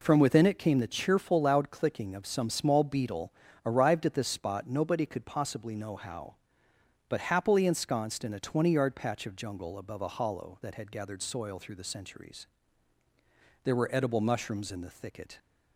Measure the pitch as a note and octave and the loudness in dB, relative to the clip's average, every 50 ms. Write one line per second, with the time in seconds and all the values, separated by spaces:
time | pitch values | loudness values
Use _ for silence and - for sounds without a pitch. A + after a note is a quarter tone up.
0 | - - D#3 D3+ C#3+ B2 - D#3 E3+ G3+ F#3+ - - E3+ C#3+ C3 A#2 - - - | 6 6 6 8 8 8 8 8 8 6 4 2 2 4 4 4 2 0 -4 -4
1 | - - F#3 G3 - - F3+ E3 D3 C#3 C#3 C#3+ C#3+ - - - - D3+ - - | 2 2 2 2 2 2 2 4 4 4 4 4 2 0 -4 -2 -2 -2 -2 -2
2 | A2 F#2+ F#2+ G2+ G2 - - - A#2+ A2+ - - - D3+ C#3+ D3 D3+ C#3 C#3+ C#3 | -8 -6 -8 -10 -10 -6 -4 -2 -2 -2 -4 0 2 4 4 4 2 2 -2 -2
3 | B2+ A2+ G2 E2 E2 - _ _ - - - - _ A#2 A2+ B2+ C3 D3+ E3+ E3 | -2 -2 -4 -6 -8 -10 _ _ -20 -20 -20 -8 _ 0 4 4 6 6 4 4
4 | - D#3 - C#3+ B2+ - - - - G#2 G2 G2+ - B2 B2+ C#3+ D#3 D#3+ F3 D#3+ | 0 -2 0 0 -2 -2 -6 -4 -4 -4 -4 -4 -4 -2 -2 -2 0 0 0 -2
5 | D3+ - - A#2+ - - - - D3 - - A2+ G#2 A#2 A2 G#2+ G#2+ A2 G2+ - | -2 -4 -4 -10 -10 -6 -4 -4 -4 -4 -6 -10 -8 -8 -8 -8 -8 -8 -10 -10
6 | - G2 E2+ E2+ D2 - - _ _ _ _ _ _ _ _ _ _ _ _ _ | -10 -12 -10 -10 -12 -14 -16 _ _ _ _ _ _ _ _ _ _ _ _ _
7 | _ _ B2 A2+ - - E3+ F3+ - A3 G#3 G3 F#3+ F3+ E3 - - - C3 A2+ | _ _ -4 -4 0 2 0 2 4 4 4 6 6 4 2 0 0 -2 -2 -2
8 | A2 A2 - - - A2 G#2 G2 - - - D#3 D#3+ F3 E3 D3 C3+ C3+ - - | -2 -4 -8 -6 -6 -8 -8 -8 -10 -2 0 2 4 4 4 4 2 2 0 -4
9 | - B2 G#2 - - A2 F#2+ F#2+ - G#2+ G2+ F#2 F#2 E2 G2 G2+ F#2 G2 G#2+ G2 | -6 -6 -6 -6 -10 -12 -10 -10 -10 -10 -8 -8 -8 -10 -10 -10 -12 -12 -8 -6
10 | G2 F2+ - - B2 G#2+ G2+ F2 E2 E2 F2+ _ - G#2+ - - G#2+ G2+ - A2 | -6 -6 -4 -2 -2 -2 -2 -4 -8 -12 -14 _ -12 -12 -10 -10 -12 -10 -8 -10
11 | G2+ F#2+ G2+ F2+ - - - B2+ A2 G#2 F#2+ F2+ - - G#2+ F2+ F#2 - - G2+ | -8 -8 -8 -8 -8 -6 -6 -6 -6 -6 -8 -10 -10 -12 -14 -12 -10 -10 -10 -10
12 | F#2+ - - - - - - - - _ _ _ _ _ _ _ _ _ _ _ | -12 -14 -16 -16 -18 -16 -18 -18 -20 _ _ _ _ _ _ _ _ _ _ _
13 | _ _ _ _ _ _ _ _ _ _ _ _ _ C3+ B2+ A#2+ A#2+ - - C3 | _ _ _ _ _ _ _ _ _ _ _ _ _ 0 2 2 2 2 2 0
14 | C3 A#2+ A#2 A2 G#2 A2+ A#2+ A2+ - - A2 G2+ G2+ F#2 G2+ F2+ F2 E2 - - | 0 2 2 2 2 2 0 0 -2 -6 -6 -6 -6 -8 -8 -10 -10 -12 -14 -14
15 | - - _ - F2+ - - - _ _ _ _ _ _ _ | -14 -14 _ -14 -16 -16 -16 -20 _ _ _ _ _ _ _